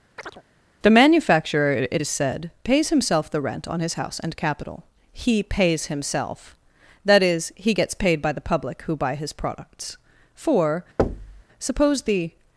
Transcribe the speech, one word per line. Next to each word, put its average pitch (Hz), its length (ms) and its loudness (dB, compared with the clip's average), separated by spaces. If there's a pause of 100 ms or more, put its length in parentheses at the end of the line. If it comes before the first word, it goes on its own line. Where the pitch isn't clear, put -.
(800)
The 208 80 6
manufacturer, 160 1000 4
it 160 120 -2
is 147 100 -4
said, 156 420 -4 (120)
pays 294 260 2
himself 190 400 0
the 151 120 -4
rent 135 260 -6
on 170 140 -4
his 165 140 -4
house - 260 -8
and 165 160 -8
capital. 160 480 -6 (260)
HE 220 320 -2
PAYS 170 440 0
HIMSELF; - 680 -6 (480)
that 202 180 6
is, 175 360 0
he 220 160 0
gets 175 240 -2
paid 165 260 0
by 151 100 -2
the 147 80 -6
public 143 440 -4
who 160 160 -4
buy 139 180 -2
his 143 160 -10
products. - 640 -10 (380)
For, 180 500 0 (760)
suppose 285 440 0
the 180 300 -2 (240)